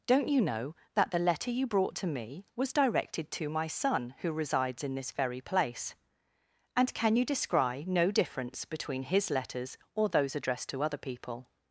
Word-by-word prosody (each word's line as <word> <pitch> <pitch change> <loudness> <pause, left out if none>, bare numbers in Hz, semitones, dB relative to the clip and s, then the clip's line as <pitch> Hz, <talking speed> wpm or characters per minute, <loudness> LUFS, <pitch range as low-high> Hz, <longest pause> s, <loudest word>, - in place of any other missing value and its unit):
Don't 260 +3 +5
you 280 -3 +4
know 130 - -1 0.2
that 200 - +3
the 175 - +2
letter 175 +7 +1
you 260 +2 0
brought 200 -6 +1
to 185 - -2
me, 140 - -5
was 260 +2 -1
directed 240 - +2
to 155 -3 -2
my 160 +1 -1
son 150 - -1
who 170 - -1
resides 130 -4 -1
in 135 -1 -3
this 135 -1 -4
very 130 -2 -2
place? 165 -6 -1 0.8
And 255 0 +4
can 220 -1 +3
you 245 +2 +4
descry 135 - +1
no 185 0 +3
difference 135 -10 -1
between 135 -4 -4
his 195 +7 +2
letters 130 -1 -3 0.2
or 215 0 +3
those 140 -6 +2
addressed 130 -3 -2
to 135 +1 -4
other 150 -1 0
people? 125 -2 -8
155 Hz, 185 wpm, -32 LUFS, 130-200 Hz, 0.8 s, Don't